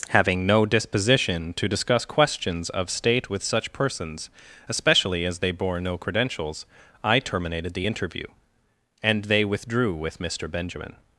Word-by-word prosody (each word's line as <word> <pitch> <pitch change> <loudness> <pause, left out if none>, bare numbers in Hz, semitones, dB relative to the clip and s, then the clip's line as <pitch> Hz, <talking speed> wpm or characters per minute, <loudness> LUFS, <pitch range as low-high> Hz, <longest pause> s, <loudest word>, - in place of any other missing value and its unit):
Having 90 -1 +4
no 105 +2 +6
disposition 105 -6 +2
to 100 +3 -2
discuss 115 +3 +1
questions 145 - +1
of 95 -2 -4
state 120 +6 +1
with 100 0 -5
such 115 -1 -1
persons, 85 - -4 0.4
especially 90 -3 +4
as 90 -1 -4
they 90 0 +1
bore 90 0 -3
no 90 0 -4
credentials, 90 -8 -3 0.4
I 110 +4 +5
terminated 85 -6 -5
the 90 +2 -3
interview, 110 - -4 0.8
and 110 -1 +2
they 105 0 +4
withdrew 115 +1 -1
with 80 0 -7
Mister - - -5
Benjamin. 85 0 -8
100 Hz, 145 wpm, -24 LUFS, 90-115 Hz, 0.8 s, no